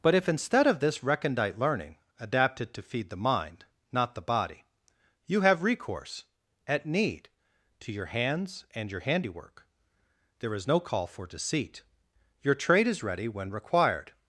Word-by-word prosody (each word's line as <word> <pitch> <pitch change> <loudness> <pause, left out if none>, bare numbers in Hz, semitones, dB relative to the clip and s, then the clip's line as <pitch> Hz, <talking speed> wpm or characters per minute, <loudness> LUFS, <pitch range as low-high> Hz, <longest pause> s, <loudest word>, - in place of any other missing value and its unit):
But 165 +1 +6
if 185 -1 +3
instead 230 - +4
of 265 - +5
this 150 -1 0
recondite 130 -7 0
learning 125 - -1 0.2
adapted 130 +1 +1
to - - -10
feed 120 -4 -7
the - - -10
mind, - - -1 0.3
not 120 -1 0
the - - -9
body, 105 -9 -2 0.6
you 205 +4 +1
have 190 -2 +6
recourse, 225 +2 -3 0.4
at 145 +2 0
need, 190 +7 -1 0.5
to - - -9
your 100 -3 -6
hands 155 - -2
and 110 -3 -7
your 95 -2 -7
handiwork, 135 - -3 0.7
there 115 -3 -4
is 100 - -7
no 165 +4 +4
call 170 - -3
for - - -13
deceit, - - -4 0.6
your 140 0 +4
trade 180 +10 +5
is 230 -6 0
ready 105 +1 -4
when 100 -3 -7
required. 135 - +2
135 Hz, 160 wpm, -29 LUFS, 110-175 Hz, 0.7 s, But